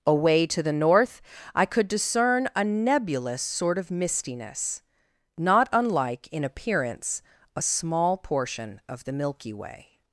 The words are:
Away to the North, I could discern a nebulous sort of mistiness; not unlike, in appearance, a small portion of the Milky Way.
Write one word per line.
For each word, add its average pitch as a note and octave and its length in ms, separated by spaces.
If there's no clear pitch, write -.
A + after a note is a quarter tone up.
Away D#3+ 420
to D#3+ 160
the D3+ 100
North, E3 480
I F#3 120
could G#3+ 220
discern A#3+ 680
a G3+ 80
nebulous G#3 800
sort F3 360
of F#3 140
mistiness; C#3+ 880
not F#3+ 340
unlike, D#3+ 600
in D#3 120
appearance, C#3 800
a - 60
small E3+ 580
portion A#2+ 680
of B2+ 160
the C3+ 100
Milky C#3 400
Way. - 460